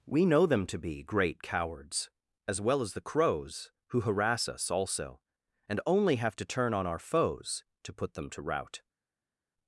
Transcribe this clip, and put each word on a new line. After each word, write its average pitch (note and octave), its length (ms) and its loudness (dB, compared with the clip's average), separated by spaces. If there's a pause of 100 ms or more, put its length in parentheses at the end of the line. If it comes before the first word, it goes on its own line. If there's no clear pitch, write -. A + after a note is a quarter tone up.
We D#3 200 4
know E3 200 8
them A#2+ 220 4
to G2 120 -6
be D2+ 240 -6
great F#2 400 2
cowards, E2 680 -4 (380)
as G2+ 140 -2
well B2+ 200 2
as G#2 120 -2
the - 80 -6
crows, G2+ 720 -2 (160)
who B2 120 0
harass G#2 460 0
us - 240 -6
also, E2+ 500 -2 (480)
and G#2 160 -2
only F3+ 320 4
have A2+ 200 -2
to G2+ 80 -6
turn A#2+ 280 0
on F#2+ 140 0
our E2+ 140 -4
foes - 640 -2 (180)
to - 100 -12
put - 220 -6
them C#2 160 -8
to - 120 -12
rout. D2 400 -6 (840)